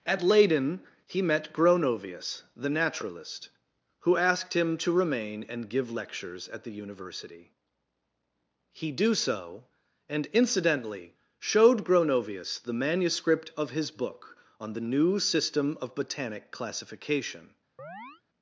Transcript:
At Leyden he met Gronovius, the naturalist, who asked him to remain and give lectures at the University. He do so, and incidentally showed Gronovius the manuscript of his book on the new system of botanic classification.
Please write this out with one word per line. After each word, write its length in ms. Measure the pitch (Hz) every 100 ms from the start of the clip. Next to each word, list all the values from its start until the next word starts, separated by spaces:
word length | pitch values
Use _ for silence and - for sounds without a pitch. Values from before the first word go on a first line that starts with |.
At 180 | - 185
Leyden 580 | 175 214 208 151 135 185 - _
he 160 | _ 180
met 320 | 180 156 -
Gronovius, 880 | - 170 180 143 110 95 87 - - _
the 140 | - 139
naturalist, 800 | 151 165 - 104 85 78 - - _ _ _ _ _
who 180 | 170 175
asked 380 | 180 180 -
him 220 | 175 170 165
to 140 | 180
remain 540 | 170 180 127 107 107 -
and 220 | 120 107
give 220 | 127 120
lectures 560 | 117 101 - 92 90 -
at 140 | 110
the 80 | 120
University. 800 | 104 101 95 92 - - 85 87 _ _ _ _ _ _ _ _ _ _ _ _
He 200 | - 160
do 220 | 135 220
so, 500 | 220 - 104 87 95 _ _ _ _ -
and 180 | 151 147
incidentally 800 | 220 247 196 165 143 113 101 85 _ _ _
showed 440 | - 214 226 233
Gronovius 760 | 180 180 156 131 107 98 85 -
the 140 | 120
manuscript 760 | 117 139 180 175 - - 160 -
of 160 | - 147
his 200 | 139 147
book 460 | - 117 - - - _ _
on 140 | 110
the 80 | 110
new 400 | 117 135 170 202
system 580 | - 165 - 151 143 147
of 160 | 123 -
botanic 560 | - - 123 104 -
classification. 1040 | - 113 - - 104 - 147 113 87 80 _ _ - 587 202 508 587 _ _